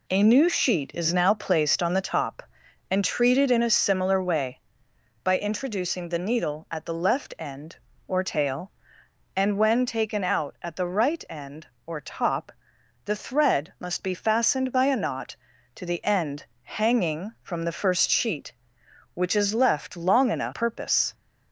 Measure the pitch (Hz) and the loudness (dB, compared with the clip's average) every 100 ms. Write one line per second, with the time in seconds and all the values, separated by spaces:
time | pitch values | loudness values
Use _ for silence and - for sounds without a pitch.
0 | _ 190 208 254 339 - - 175 135 - | _ 4 6 6 6 2 0 0 -2 -4
1 | 160 175 180 214 - 165 151 - 170 185 | 0 2 2 2 2 2 2 0 0 0
2 | - 160 120 - - _ - _ _ 196 | 0 -2 -2 -6 -20 _ -20 _ _ -2
3 | 190 - 247 247 277 240 233 - - 185 | 0 2 4 4 4 2 2 0 0 0
4 | 185 190 180 160 131 - _ _ _ _ | 2 0 2 0 -2 -8 _ _ _ _
5 | _ _ - 185 208 214 269 208 180 185 | _ _ 0 0 0 -4 -4 -4 -4 -6
6 | 175 170 185 240 160 151 - 160 165 165 | -4 -4 0 0 0 -4 -8 -8 -6 0
7 | 180 269 - - 151 135 156 - _ - | 0 0 -4 -10 -8 -8 -12 -16 _ -20
8 | - 185 185 160 143 139 190 _ _ - | -4 -2 0 0 0 -2 -8 _ _ -20
9 | _ _ _ - 202 202 214 240 247 226 | _ _ _ 0 0 2 2 2 0 -2
10 | 220 208 185 190 147 _ 175 160 180 190 | -2 -2 0 -2 -2 _ -10 -4 -2 2
11 | 247 330 - 160 139 147 - _ - 160 | 0 0 -8 -10 -10 -12 -16 _ -8 -8
12 | - - 233 139 - - _ _ _ _ | -8 -2 0 0 -6 -20 _ _ _ _
13 | - - - 262 294 147 160 _ 180 - | -6 -6 -2 2 4 2 -2 _ -8 -6
14 | 190 180 220 220 226 262 262 254 269 254 | -6 -2 0 0 0 0 0 2 2 0
15 | 156 131 - - _ _ _ - 175 175 | -2 -4 -10 -14 _ _ _ -10 -6 -2
16 | 208 202 151 143 - _ - - 220 247 | 0 0 0 -6 -12 _ -14 -2 2 2
17 | 170 156 202 - - 165 165 - 190 180 | 0 -2 -8 -12 -8 -4 -4 0 0 0
18 | - - 233 151 - _ _ _ _ - | 0 0 0 -4 -10 _ _ _ _ -20
19 | _ - 180 208 202 220 254 151 - 175 | _ -4 0 0 0 2 2 2 -4 -4
20 | 170 220 262 151 120 139 233 - - - | 2 4 4 0 -2 -2 -4 -2 -4 -2
21 | - - _ _ _ | -2 -8 _ _ _